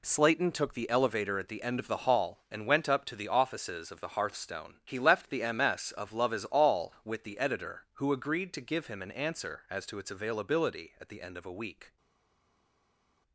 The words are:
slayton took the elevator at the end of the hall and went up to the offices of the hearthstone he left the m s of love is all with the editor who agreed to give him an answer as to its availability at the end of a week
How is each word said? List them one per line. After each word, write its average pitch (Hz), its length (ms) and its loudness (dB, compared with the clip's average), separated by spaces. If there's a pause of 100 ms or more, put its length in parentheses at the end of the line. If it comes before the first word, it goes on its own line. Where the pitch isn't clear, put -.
slayton 160 480 4
took 147 220 0
the 117 160 -4
elevator 110 480 4
at 95 100 -4
the 107 140 -8
end 123 180 -2
of - 80 -8
the 104 160 -2
hall 107 460 4
and 107 160 -8
went 143 240 4
up 139 160 2
to - 100 -8
the 104 120 -6
offices 95 640 0
of 87 80 -12
the - 180 -6
hearthstone 90 680 -4
he - 140 -8
left 160 320 4
the 123 140 -4
m 117 180 -2
s 117 300 0
of 104 200 -6
love 113 220 2
is 104 120 -4
all 127 500 2 (100)
with 110 180 -6
the 101 140 -10
editor 113 560 -4
who 139 180 0
agreed 156 420 -2
to 143 80 -10
give 156 260 -4
him 98 160 -8
an 95 80 -10
answer 131 580 -6
as 95 160 -4
to 104 140 -8
its 95 100 -10
availability 107 920 -2
at - 100 -16
the 104 120 -12
end 90 160 -10
of 90 80 -12
a 92 80 -8
week 101 380 -10 (1400)